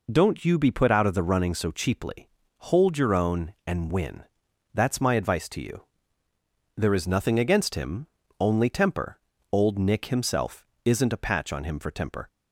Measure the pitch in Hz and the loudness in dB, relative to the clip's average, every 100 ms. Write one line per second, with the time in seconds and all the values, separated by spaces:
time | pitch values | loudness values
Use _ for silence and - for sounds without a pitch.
0 | - 117 208 - 170 170 135 - 127 107 | 0 4 4 2 0 2 2 2 4 4
1 | 104 92 87 92 90 85 85 - - - | 4 2 2 2 2 -2 -6 -4 -4 -4
2 | - - - _ _ _ - 175 190 147 | -8 -12 -20 _ _ _ 0 4 4 2
3 | 127 95 87 85 85 - - 87 82 92 | 2 2 2 -2 -6 -10 -6 -4 -2 -4
4 | 71 50 - _ _ _ _ - 123 - | -4 -10 -20 _ _ _ _ -2 -2 0
5 | 135 117 98 87 - - 57 - _ _ | 0 0 0 -2 -4 -12 -12 -14 _ _
6 | _ _ _ _ _ _ _ - 107 98 | _ _ _ _ _ _ _ -2 2 2
7 | 87 90 - 117 120 208 - - 65 95 | 0 0 2 0 2 0 0 -6 -6 -8
8 | 151 _ _ _ 104 110 123 - 196 - | -10 _ _ _ 0 2 0 2 0 0
9 | - - _ _ _ 101 104 98 95 107 | -8 -12 _ _ _ 2 2 2 0 0
10 | - 127 - 76 62 - _ _ - 120 | -2 -4 -2 -4 -4 -10 _ _ -2 2
11 | 127 113 - 87 - 71 80 73 78 - | 0 -2 -2 -4 -2 -8 -6 -6 -8 -8
12 | 71 - - _ _ | -8 -8 -14 _ _